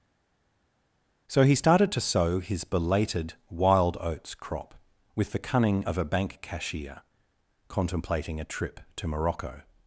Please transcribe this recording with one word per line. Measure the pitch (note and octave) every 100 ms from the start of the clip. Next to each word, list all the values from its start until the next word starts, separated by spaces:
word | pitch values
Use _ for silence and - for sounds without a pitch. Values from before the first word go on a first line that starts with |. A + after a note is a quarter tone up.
| _ _ _ _ _ _ _ _ _ _ _ _ _
So | C#3
he | C3+
started | C#3 D#3+ F3+ G3+
to | B2
sow | - G2+ E2+ F#2
his | F#2 F#2
belated | - F2+ E2+ G2 G#2+ F2 E2 - _
wild | E2+ F#2 F#2+ F2 E2
oats | E2+ D#2 -
crop, | - - D#2 - - _ _ _
with | - G2+
the | -
cunning | - B2+ A2+ G2
of | G2 F2
a |
bank | D#2 F#2+ F#2+ -
cashier | - F2 - D#2+ C#2 C2 _ _ _ _ _ _ _
contemplating | - F2+ E2+ - E2 D#2 D#2
a |
trip | D#2 - D#2+ - - -
to | D#2+
Morocco. | D2+ E2 - C2+ C2+ - _